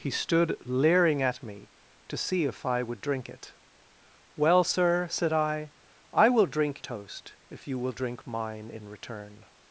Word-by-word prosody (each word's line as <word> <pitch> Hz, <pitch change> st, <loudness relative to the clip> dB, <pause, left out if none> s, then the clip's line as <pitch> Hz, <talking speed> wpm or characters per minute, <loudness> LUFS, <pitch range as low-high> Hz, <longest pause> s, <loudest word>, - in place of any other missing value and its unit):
He 140 Hz, -, -4 dB
stood 165 Hz, +5 st, +1 dB
leering 155 Hz, +4 st, +4 dB
at 130 Hz, 0 st, -1 dB
me 105 Hz, -3 st, -13 dB, 0.4 s
to -, -, -7 dB
see 180 Hz, -4 st, 0 dB
if 140 Hz, -, -6 dB
I 125 Hz, -1 st, 0 dB
would 120 Hz, -1 st, -7 dB
drink 140 Hz, -3 st, -4 dB
it. -, -, -15 dB, 0.8 s
'Well, 170 Hz, +4 st, +5 dB
sir,' 175 Hz, 0 st, +2 dB
said 165 Hz, -1 st, 0 dB
I, 155 Hz, -1 st, -1 dB, 0.4 s
'I 225 Hz, -, +6 dB
will 225 Hz, -6 st, +4 dB
drink 150 Hz, -3 st, -2 dB
toast 105 Hz, -8 st, -11 dB
if -, -, -15 dB
you 130 Hz, -2 st, -3 dB
will 130 Hz, +1 st, -3 dB
drink 125 Hz, 0 st, -7 dB
mine 110 Hz, -2 st, -7 dB
in 110 Hz, -2 st, -13 dB
return.' 105 Hz, 0 st, -13 dB
135 Hz, 165 wpm, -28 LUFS, 120-160 Hz, 0.8 s, I